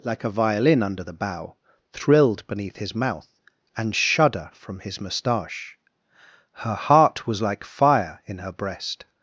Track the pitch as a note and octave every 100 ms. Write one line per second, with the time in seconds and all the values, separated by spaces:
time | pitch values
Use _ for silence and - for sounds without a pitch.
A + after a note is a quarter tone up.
0 | A#2+ A2+ A#2+ G2+ A2 G#2 C3+ C#3+ G2+ F#2+
1 | F2+ E2 G2+ F2 E2 _ _ _ _ -
2 | - D3+ C3+ G2+ - G2+ G2 - G2+ G2+
3 | C3 E2 - _ _ _ _ - A2 G2+
4 | - - D3+ G#2 D2+ _ - F#2+ G2+ -
5 | G2 - B2 A#2 D#2+ - - - _ _
6 | _ _ - _ _ - A2+ G2+ - D3+
7 | D3 - - G2+ G#2 G2+ - - C#3 C3+
8 | E2+ F#2+ - F#2 F#2+ F2+ G2 F2+ - -
9 | - _